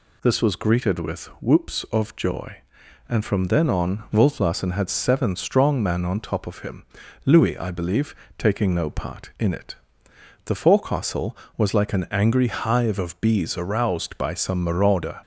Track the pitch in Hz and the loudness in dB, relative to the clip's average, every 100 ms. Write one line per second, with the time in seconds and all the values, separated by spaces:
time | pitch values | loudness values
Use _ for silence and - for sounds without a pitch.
0 | _ _ 123 - 113 - 107 120 113 87 | _ _ 0 2 0 0 2 2 2 -2
1 | 85 82 - - 113 147 - - - 110 | -4 -8 -12 -8 2 2 2 -10 -4 -2
2 | 107 - 92 - - - _ _ - - | -2 -4 -4 -4 -10 -16 _ _ -20 -20
3 | - 117 - 98 92 117 165 92 87 101 | -4 -4 0 -2 2 2 2 0 0 -2
4 | - 104 139 - 90 82 92 90 92 - | 0 4 4 4 -2 0 -2 -2 -4 -2
5 | - 127 113 90 - 131 143 139 98 87 | 0 0 0 -4 0 2 2 2 0 0
6 | 87 98 - 95 - - - - - - | -2 -4 -4 -6 -6 -10 -12 -12 -18 -20
7 | - - - 165 101 - 92 87 85 107 | -20 -6 4 6 6 0 -6 -4 0 0
8 | 147 - - - 110 - 98 87 78 - | -2 -10 -20 0 0 2 0 2 0 -4
9 | - 62 - - 110 85 - - _ _ | -6 -12 -18 -4 -2 -2 -10 -20 _ _
10 | _ _ - _ - - 165 202 - 82 | _ _ -20 _ -6 0 4 4 2 -4
11 | - - 90 - - - 104 110 101 95 | -4 -4 -4 -8 -16 -2 2 2 2 -2
12 | - 101 107 127 123 - 113 120 120 98 | -2 0 2 2 0 -2 0 2 2 -2
13 | 87 - 110 110 80 - 90 107 120 85 | -4 0 0 2 0 -4 -4 -2 -2 -2
14 | - - 71 87 - 92 85 85 101 95 | -6 -6 -4 -4 -2 0 0 2 2 2
15 | 80 - | -2 -8